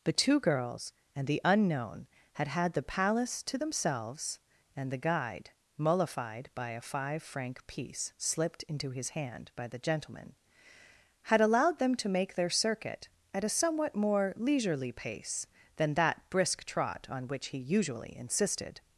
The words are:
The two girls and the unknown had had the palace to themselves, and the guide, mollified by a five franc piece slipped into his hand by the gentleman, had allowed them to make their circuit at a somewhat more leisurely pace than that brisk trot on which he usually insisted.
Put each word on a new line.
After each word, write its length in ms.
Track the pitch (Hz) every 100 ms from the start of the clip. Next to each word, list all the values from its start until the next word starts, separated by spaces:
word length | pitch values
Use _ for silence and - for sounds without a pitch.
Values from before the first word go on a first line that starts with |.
The 100 | -
two 260 | - - 285
girls 540 | 180 135 120 117 - _ _
and 140 | 139 139
the 140 | 147
unknown 640 | - 202 196 143 107 - - _ _
had 140 | - 143
had 240 | 151 175
the 100 | 156
palace 600 | - - 190 226 247 -
to 160 | - 254
themselves, 800 | 311 302 170 127 110 147 - - _ _ _ -
and 160 | 135
the 40 | 131
guide, 540 | 160 170 120 95 - _ _ -
mollified 760 | 156 180 165 - 117 110 139
by 160 | - 120
a 100 | 117
five 400 | - 139 139 156
franc 440 | - 143 127 127 -
piece 460 | - 127 - - _
slipped 460 | - - 170 -
into 260 | - 147 139
his 200 | 127 123
hand 400 | 165 131 110 - -
by 100 | 120
the 120 | 123
gentleman, 560 | 165 156 - - - - _ _ - - - - _ _
had 180 | - 220
allowed 400 | 220 226 320 339
them 160 | 254 254
to 120 | 208
make 280 | 185 190 -
their 140 | 175
circuit 580 | - 220 214 - - - _ _
at 100 | 196
a 40 | 208
somewhat 460 | - 330 311 302
more 380 | 202 208 202 196 -
leisurely 560 | 240 285 214 143 127
pace 540 | - 123 104 - - - _ - -
than 180 | 156
that 280 | 147 165 - _
brisk 320 | 185 175 -
trot 440 | - 175 127 85 -
on 160 | 131 127
which 200 | 139 -
he 120 | 139
usually 560 | 127 208 151 113 -
insisted. 680 | - 123 - 202 - - - _